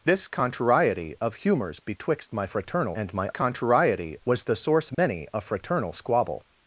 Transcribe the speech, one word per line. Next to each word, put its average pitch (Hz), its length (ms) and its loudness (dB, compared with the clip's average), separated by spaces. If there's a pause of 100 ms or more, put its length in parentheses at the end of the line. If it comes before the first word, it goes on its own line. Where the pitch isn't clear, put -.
This 190 240 2
contrariety 120 920 2
of 110 140 -2
humours 120 440 0
betwixt - 540 -4
my 101 140 -2
fraternal 101 520 -2
and 98 180 -4
my 98 180 -2
contrariety, 120 960 2
was 123 200 0
the 113 100 0
source 156 380 0
many 98 400 0
a 107 100 -2
fraternal 107 520 -4
squabble. 113 500 -2 (220)